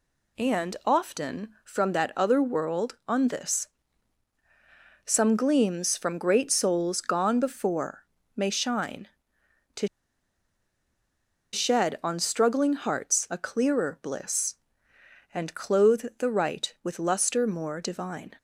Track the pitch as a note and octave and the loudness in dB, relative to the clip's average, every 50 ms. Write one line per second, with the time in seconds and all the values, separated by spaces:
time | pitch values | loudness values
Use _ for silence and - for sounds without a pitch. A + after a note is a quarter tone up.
0 | _ _ _ _ _ _ _ - A3+ C4 A#3 F3 E3+ F3+ F#3 - _ - C4+ E4 | _ _ _ _ _ _ _ -4 -2 0 0 0 -2 -4 -8 -4 _ 2 2 2
1 | - - - - D3+ C3+ - E3+ G3+ A3 - _ _ - - - G3 F#3+ F3+ E3 | 2 -2 -8 -8 -6 -6 -6 -8 -10 -12 -14 _ _ -6 0 0 0 2 2 0
2 | D#3+ - - - F#3+ G3 B3 C#4 C#4 B3 A#3+ D#3 D#3 D#3+ E3 E3+ G#3+ B3+ - _ | 0 0 2 0 4 4 4 4 4 2 0 -2 -2 0 -2 -2 -2 -4 -6 _
3 | _ - A3+ C4 C4+ A#3+ - - - - - - - _ _ _ _ _ _ _ | _ -2 2 2 2 2 0 -2 -4 -4 -4 -4 -4 _ _ _ _ _ _ _
4 | _ _ _ _ _ _ _ _ _ _ _ _ _ _ - - - - - _ | _ _ _ _ _ _ _ _ _ _ _ _ _ _ -20 -20 -20 -20 -20 _
5 | _ - - - A3 A3 A3+ G#3+ B3+ C#4 D4+ C#4 A3+ F#3+ F3 E3+ F3+ - - - | _ -2 2 2 4 4 4 4 2 4 4 4 4 2 0 -4 -2 -4 -4 -2
6 | - F3 E3+ E3+ F3 F3+ F#3 A#3+ C4+ C4+ - - - F#3+ F3 F3 E3+ F3 F3+ - | -2 -4 -4 0 2 4 4 4 2 2 -2 0 2 2 2 2 0 0 -2 -4
7 | - - F3+ F3 F#3 G#3 A#3 B3 C#4 B3+ - - - F#3+ E3+ D#3+ C#3 - - - | -4 -2 0 2 2 2 2 2 0 -2 -4 -4 -2 -2 0 -2 -4 -6 -8 -16
8 | _ _ _ _ _ _ _ - G3 G3 G3 - - B3+ A#3+ G#3+ E3+ - - - | _ _ _ _ _ _ _ -2 -2 -2 0 -2 -2 -2 -2 -2 -4 -4 -8 -14
9 | G3+ - _ _ _ _ _ _ _ _ _ _ _ _ _ - - G3+ _ _ | -16 -20 _ _ _ _ _ _ _ _ _ _ _ _ _ -6 -6 -6 _ _
10 | _ _ _ _ _ _ _ _ _ _ _ _ _ _ _ _ _ _ _ _ | _ _ _ _ _ _ _ _ _ _ _ _ _ _ _ _ _ _ _ _
11 | _ _ _ _ _ _ _ _ _ _ - - - - A#3+ A#3+ F#3+ D#3+ - - | _ _ _ _ _ _ _ _ _ _ -6 -4 0 2 2 2 2 0 -2 -4
12 | - E3+ E3+ E3+ - - - - A3+ A#3 A3+ C4+ C#4+ C#4+ C#4+ C#4 - G#3 D3+ C3 | -6 -4 -4 -2 -4 -4 2 2 4 4 4 4 2 2 0 0 -2 -2 -2 -2
13 | - _ - - - - - - - - - A3+ B3 C#4+ D4 B3+ F3 C#3+ - _ | -2 _ -2 -2 -2 -4 -8 -8 -8 -6 -2 0 0 2 2 0 0 -2 -6 _
14 | - D3 C3+ - - - - - - - - _ _ _ _ _ _ _ _ _ | -8 -8 -8 -8 -6 -6 -4 -4 -4 -4 -8 _ _ _ _ _ _ _ _ _
15 | - - - - _ _ - F#3 E3 D#3 - - - - G3 G3 G3+ G#3+ A#3 A#3 | -20 -20 -20 -20 _ _ -8 -6 -6 -6 -10 -12 -2 0 4 6 8 6 6 4
16 | - A#3 _ _ B3+ B3 A3+ G3+ E3 D3+ - - - - - _ _ F3 E3+ - | -2 -12 _ _ -4 0 2 2 0 0 -2 -6 -8 -10 -10 _ _ -8 -6 -2
17 | E3 F3 F#3 F#3+ - - - A#3+ B3 A3+ F3+ E3 D#3+ D3+ D3+ E3 E3+ F#3 F3 - | 0 0 2 2 0 0 2 0 0 0 0 -2 -4 -6 -6 -6 -8 -8 -8 -6
18 | F3+ F#3 F3+ D#3 - - - - | -8 -8 -8 -10 -12 -16 -20 -20